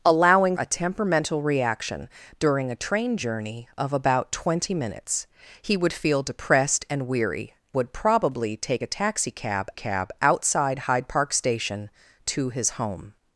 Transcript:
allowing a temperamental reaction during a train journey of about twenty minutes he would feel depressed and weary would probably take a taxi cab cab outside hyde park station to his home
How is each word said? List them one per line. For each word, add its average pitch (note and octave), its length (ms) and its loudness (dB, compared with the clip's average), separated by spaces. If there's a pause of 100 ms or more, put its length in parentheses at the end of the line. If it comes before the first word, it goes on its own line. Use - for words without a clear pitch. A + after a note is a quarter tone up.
allowing F3 560 6
a - 80 -2
temperamental E3+ 720 0
reaction A#2+ 680 -2 (320)
during C#3 280 2
a A#2+ 60 -4
train A3+ 420 -2
journey A2+ 520 -6 (100)
of C#3 140 -2
about C3 400 2
twenty E3+ 420 -2
minutes - 540 -6 (320)
he G#3 160 0
would F3 160 2
feel C#3+ 300 0
depressed - 680 2
and C#3 160 -2
weary G#2+ 480 -2 (200)
would B2 160 0
probably C3 640 0
take A#2+ 280 -2
a A#2+ 60 -4
taxi - 440 -4
cab G2+ 400 -4
cab G2 380 -4 (140)
outside C#3 580 2
hyde B2+ 280 0
park C#3+ 240 0
station G#2 580 -4 (340)
to C3 240 -2
his A#2 220 -2
home G#2 420 -6 (240)